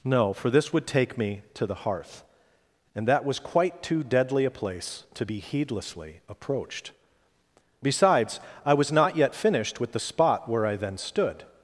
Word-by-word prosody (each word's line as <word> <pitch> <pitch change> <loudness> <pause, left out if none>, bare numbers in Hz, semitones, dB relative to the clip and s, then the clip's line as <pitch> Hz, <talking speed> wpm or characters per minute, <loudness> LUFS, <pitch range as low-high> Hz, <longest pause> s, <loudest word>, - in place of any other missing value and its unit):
No, 125 -6 +3
for 125 - -2
this 150 +4 +3
would 160 -2 +1
take 130 -1 +1
me 100 -3 -3
to - - -3
the - - -5
hearth - - -6 0.7
and 105 +2 -5
that 140 +2 +4
was 135 -1 -1
quite 175 0 0
too 160 -2 -1
deadly 130 0 +2
a 130 - 0
place 95 -9 -7
to - - -5
be 110 0 -7
heedlessly 95 - -6
approached. - - -7 0.9
Besides, 140 +8 +4 0.3
I 145 - +6
was 145 0 +3
not 155 0 +5
yet 140 -4 +3
finished 190 - 0
with 120 -1 -4
the 115 - -2
spot 165 +6 +2
where 115 -1 0
I 105 -1 -1
then 100 -2 -6
stood. - - -2
130 Hz, 175 wpm, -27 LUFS, 110-150 Hz, 0.9 s, I